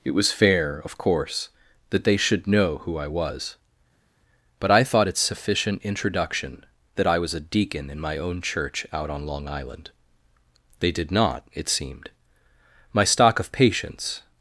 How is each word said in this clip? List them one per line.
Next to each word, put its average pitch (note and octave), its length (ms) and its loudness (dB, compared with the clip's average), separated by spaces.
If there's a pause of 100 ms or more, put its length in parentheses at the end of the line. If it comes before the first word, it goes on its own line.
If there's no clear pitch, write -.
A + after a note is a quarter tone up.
It - 80 -2
was F#2 200 2
fair, D#2+ 520 2
of - 140 -12
course, - 520 0 (420)
that G2 120 0
they G2+ 140 4
should G2 300 0
know G2 320 4
who E2 180 -6
I D2 100 -4
was, D2 480 -4 (1040)
but G2 100 0
I G#2+ 120 8
thought A2 260 4
it F2 100 -4
sufficient - 680 -2
introduction F2+ 800 -4 (320)
that - 100 2
I E2+ 120 4
was E2+ 160 -2
a E2 60 -6
deacon D#2 500 -2
in D2 100 -10
my D#2 160 -4
own F2+ 240 -4
church - 520 -6
out D2+ 180 -4
on C#2+ 160 -6
Long C#2+ 220 -6
Island. C#2+ 420 -10 (920)
They F2 120 2
did E2 200 -4
not, G#2+ 400 2
it - 160 -6
seemed. C2+ 420 -6 (800)
My G2+ 120 4
stock A#2 360 4
of - 120 -8
patience - 680 0 (180)